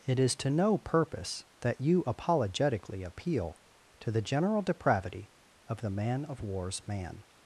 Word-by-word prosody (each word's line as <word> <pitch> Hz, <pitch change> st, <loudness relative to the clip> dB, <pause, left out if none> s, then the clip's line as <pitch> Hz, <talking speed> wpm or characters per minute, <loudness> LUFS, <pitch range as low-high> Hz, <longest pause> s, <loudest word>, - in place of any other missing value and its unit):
It 130 Hz, -1 st, +2 dB
is 130 Hz, -2 st, +5 dB
to 135 Hz, -, -1 dB
no 185 Hz, +6 st, +4 dB
purpose 165 Hz, -2 st, 0 dB
that 120 Hz, -1 st, -1 dB
you 170 Hz, +6 st, +4 dB
apologetically 130 Hz, -, +1 dB
appeal 90 Hz, -1 st, -4 dB, 0.4 s
to 115 Hz, -, -4 dB
the 115 Hz, 0 st, +2 dB
general 180 Hz, -, +2 dB
depravity 180 Hz, -3 st, +1 dB, 0.4 s
of 115 Hz, -1 st, -5 dB
the 110 Hz, -, -3 dB
man 120 Hz, +8 st, -1 dB
of 140 Hz, -5 st, -10 dB
war's 95 Hz, -3 st, -4 dB
man. 95 Hz, -5 st, -7 dB
130 Hz, 155 wpm, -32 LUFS, 105-160 Hz, 0.4 s, is